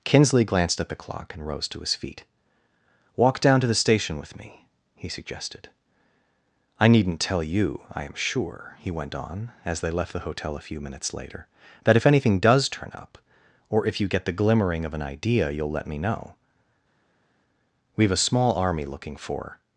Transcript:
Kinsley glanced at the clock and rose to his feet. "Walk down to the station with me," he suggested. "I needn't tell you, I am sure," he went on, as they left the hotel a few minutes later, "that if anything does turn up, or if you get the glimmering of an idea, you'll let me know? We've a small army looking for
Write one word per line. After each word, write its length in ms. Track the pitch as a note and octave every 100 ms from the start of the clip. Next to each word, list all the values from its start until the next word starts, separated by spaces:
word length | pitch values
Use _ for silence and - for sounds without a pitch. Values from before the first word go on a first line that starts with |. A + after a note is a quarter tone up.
Kinsley 400 | - C3+ C#3+ B2+
glanced 360 | G#2+ F#2 E2+ -
at 100 | -
the 60 |
clock 380 | D2 - - -
and 140 | - D2+
rose 200 | C#2+ -
to 100 | E2
his 160 | D#2+
feet. 280 | - C#2 - _ _ _ _ _ _ _ _ _
"Walk 240 | - B2 -
down 220 | C#3+ C3
to 60 | B2
the 80 |
station 420 | A2 - G#2+ - D2+
with 180 | C#2+
me," 320 | - - - _ _ _
he 140 | _ -
suggested. 600 | - - - - - - _ _ _ _ _ _ _ _ _ _ _
"I 80 | A2
needn't 320 | A#2 F#2 E2
tell 240 | - F#2
you, 400 | D#2 F#2+ F2+ - -
I 100 | -
am 120 | C#2+
sure," 600 | - - C3 F2 - - -
he 120 | G2
went 220 | D#2+ C#2+
on, 380 | C#2+ C2 F2+ A#2 -
as 180 | F2 E2
they 100 | E2
left 220 | E2+ E2+
the 80 | F2+
hotel 360 | E2 D#2 D#2 D2
a 100 | -
few 140 | D#2
minutes 320 | C#2+ C2+ -
later, 340 | C#2 C2+ - - _ - -
"that 140 | - A2
if 100 | D3
anything 320 | C#3+ B2+ F#2+
does 280 | G#2+ C3 C3
turn 240 | - -
up, 260 | - - - _ _ _ _ _
or 160 | G#2+
if 140 | G#2+ -
you 80 | G2
get 180 | F#2+
the 60 | -
glimmering 540 | F2 G#2+ A2+ F#2+ E2
of 100 | D#2+
an 80 | D#2
idea, 480 | C#2+ C#2 A2 A#2 D2+
you'll 200 | D2 D2+
let 160 | D2+ -
me 120 | D2
know? 360 | F#2+ G2 - - _ _ _ _ _ _ _ _ _ _ _ _ _ _ _ -
We've 160 | G#2+
a 140 | F2+ -
small 280 | B2 B2
army 300 | F2 F#2 D#2+
looking 320 | C#2 D2 - C#2+
for 440 | - C#2+ - - _